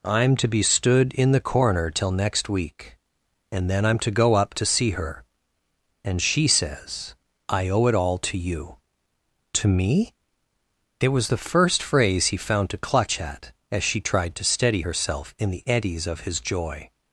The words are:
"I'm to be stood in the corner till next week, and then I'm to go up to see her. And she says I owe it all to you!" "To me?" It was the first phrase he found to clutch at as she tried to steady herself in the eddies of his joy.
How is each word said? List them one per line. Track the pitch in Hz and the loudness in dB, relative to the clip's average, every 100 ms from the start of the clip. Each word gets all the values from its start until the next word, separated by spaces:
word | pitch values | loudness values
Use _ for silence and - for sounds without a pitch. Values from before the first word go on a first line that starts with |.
"I'm | 92 107 127 135 | 0 2 4 2
to | 120 | 2
be | 110 | 2
stood | 98 - 123 127 131 | 2 2 4 4 2
in | - 131 | 2 2
the | 135 | 2
corner | - 127 123 87 82 | 2 2 2 2 -2
till | - 95 | -2 -2
next | 92 104 - - | 0 -2 -2 -4
week, | 98 80 - - - _ _ _ _ _ | -4 -4 -10 -20 -20 _ _ _ _ _
and | 95 90 | -4 0
then | 98 | 2
I'm | 107 110 | 2 0
to | - | 0
go | 104 117 | 2 4
up | 104 101 | 4 2
to | - | -2
see | 107 - 120 | -2 0 0
her. | 87 - - _ _ _ _ _ _ _ _ | -2 -8 -10 _ _ _ _ _ _ _ _
And | 98 90 | -4 -2
she | - - 156 | 0 0 2
says | - 78 71 - - - - _ _ - | 2 0 -8 -14 -14 -14 -18 _ _ -4
I | 98 92 | -2 0
owe | 101 120 | 2 2
it | |
all | 107 90 90 | 2 0 -2
to | - 95 | -4 -4
you!" | 87 80 62 - _ _ _ _ _ _ _ | -4 -6 -8 -18 _ _ _ _ _ _ _
"To | - 104 | 0 2
me?" | 92 92 165 226 _ _ _ _ _ _ _ _ _ | 4 4 2 0 _ _ _ _ _ _ _ _ _
It | 131 | 0
was | 135 117 | 0 0
the | 113 | -2
first | - 170 180 - | 0 2 2 0
phrase | - 147 107 92 - | 0 2 4 2 0
he | 95 | -4
found | - 107 98 | -2 0 0
to | - | -4
clutch | - 131 107 - | 0 0 0 -6
at | 78 73 - _ _ | -8 -12 -18 _ _
as | 104 | -4
she | - 110 | -2 -4
tried | - 95 87 | -2 -2 -2
to | - | -4
steady | - - 123 104 | -4 0 0 0
herself | 80 80 - 73 - - | -4 -4 -4 -6 -8 -4
in | 104 | -2
the | 90 - | -2 -2
eddies | 120 104 82 85 | -2 -2 -6 -6
of | 82 | -6
his | - 82 | -6 -6
joy. | - 95 80 76 - _ _ | -4 -4 -4 -10 -14 _ _